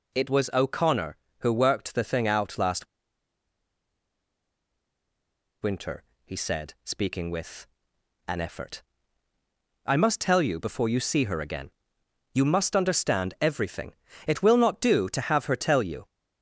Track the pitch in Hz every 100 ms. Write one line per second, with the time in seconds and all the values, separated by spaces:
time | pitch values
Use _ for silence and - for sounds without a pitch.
0 | _ 131 131 139 131 127 135 - 165 123
1 | 78 - _ _ 123 113 131 117 - -
2 | 107 127 110 107 104 - 92 90 - _
3 | _ _ _ _ _ _ _ _ _ _
4 | _ _ _ _ _ _ _ _ _ _
5 | _ _ _ _ _ _ 107 95 - 67
6 | _ _ _ 95 - 80 78 - - -
7 | 98 90 85 82 80 - - _ _ _
8 | _ _ - 87 82 - - - _ _
9 | _ _ _ _ _ _ _ _ - 139
10 | 220 - - 185 139 82 107 - 113 123
11 | - 151 110 82 76 73 69 _ _ _
12 | _ _ _ 131 139 180 185 202 185 170
13 | - 104 92 - 156 143 101 - - _
14 | _ - - 156 202 240 233 - 247 151
15 | 92 - - 151 - 131 - 139 95 69
16 | - _ _ _